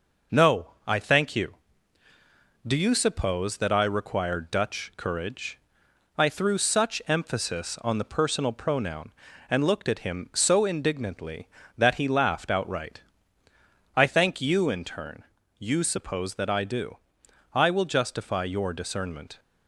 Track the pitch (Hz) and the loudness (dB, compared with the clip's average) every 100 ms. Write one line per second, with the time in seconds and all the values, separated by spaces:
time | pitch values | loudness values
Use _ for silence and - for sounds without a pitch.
0 | _ _ _ 120 165 104 82 _ - 107 | _ _ _ 6 6 4 -4 _ -2 -2
1 | - 143 151 113 87 - _ _ _ _ | 4 4 4 -2 -4 -8 _ _ _ _
2 | _ _ _ _ _ _ 117 139 202 247 | _ _ _ _ _ _ -2 0 2 2
3 | 226 - 95 90 98 - 104 104 104 101 | 0 0 0 0 -2 -2 2 4 2 0
4 | - 101 87 87 82 98 104 - - - | -2 -2 0 -4 -2 0 0 -4 -12 -8
5 | 95 85 90 131 - - _ _ _ _ | -4 -4 -6 -8 -12 -12 _ _ _ _
6 | _ - 151 - 196 196 - 214 220 - | _ 0 0 2 -2 0 2 2 0 -2
7 | - 156 - 120 - 87 - - 120 110 | 0 -2 0 -6 -4 -6 -6 -6 -2 -2
8 | 104 - 156 - 135 113 - 143 95 78 | -2 -2 0 0 -2 -2 -2 -2 -2 -6
9 | 101 _ - - - 127 147 202 - 113 | -12 _ -20 -20 -2 2 2 2 0 -2
10 | 95 87 - - - 190 208 165 147 147 | -2 -6 -6 -2 4 4 4 0 -2 -2
11 | 107 85 82 80 - - - - 117 - | -6 -8 -10 -10 -14 -20 -20 4 4 4
12 | 139 135 127 82 - 98 - 90 78 - | 0 2 2 0 -2 -2 -2 -6 -8 -16
13 | _ _ _ _ _ _ _ _ _ - | _ _ _ _ _ _ _ _ _ 2
14 | 139 165 185 - 135 185 170 92 85 - | 4 4 2 0 0 2 0 -2 -6 -10
15 | 76 - _ _ _ _ 101 160 170 - | -12 -14 _ _ _ _ -2 -2 0 -4
16 | - 95 95 - 98 101 101 123 76 - | -4 -6 -4 -4 -2 0 -2 -4 -6 -12
17 | _ _ _ _ _ 127 165 185 180 135 | _ _ _ _ _ 2 2 2 0 0
18 | 120 - - 98 92 98 95 85 90 101 | 0 -6 -4 -4 -2 -2 -4 -4 -8 -6
19 | 92 80 - - _ _ | -6 -8 -14 -20 _ _